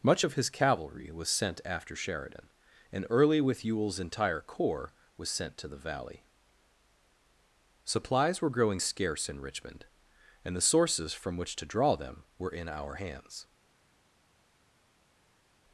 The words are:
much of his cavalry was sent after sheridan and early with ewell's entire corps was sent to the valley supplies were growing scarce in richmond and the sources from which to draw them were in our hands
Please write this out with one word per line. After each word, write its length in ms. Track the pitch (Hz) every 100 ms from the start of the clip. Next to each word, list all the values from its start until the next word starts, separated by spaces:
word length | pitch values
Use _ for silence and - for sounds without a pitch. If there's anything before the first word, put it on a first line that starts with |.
much 220 | - -
of 120 | 165 135
his 140 | 120
cavalry 600 | - 135 104 76 71 69
was 160 | 80 80
sent 320 | - 101 82 -
after 300 | 85 - 82
sheridan 540 | - 80 69 - - _ _ - _
and 160 | 98 -
early 320 | 117 147 156
with 240 | 135 120 110
ewell's 340 | 110 107 95
entire 420 | 87 - 101 80
corps 520 | - - - 76 73 _ _ -
was 120 | 82
sent 280 | - 82 -
to 100 | -
the 100 | 71
valley 460 | 78 69 60 - _ _ _ _ _ _ _ _ _ _ _ _ _ _ _ _
supplies 580 | - 107 - 131 151 185
were 80 | 160
growing 300 | 123 110 95
scarce 500 | - - 92 73 -
in 120 | 71
richmond 460 | 67 - - - - _ _ _ - -
and 120 | 82 90
the 60 |
sources 520 | - 160 170 - 80
from 220 | - 95 87
which 200 | 85 -
to 100 | 78
draw 300 | 110 143 87
them 280 | 69 - - _
were 140 | 90
in 160 | 85 82
our 280 | 76 71
hands 540 | 73 92 67 - - - _ _ _ _ _ _ _ _ _ _ _ _ _ _ _ _ _ _ _ _ _ _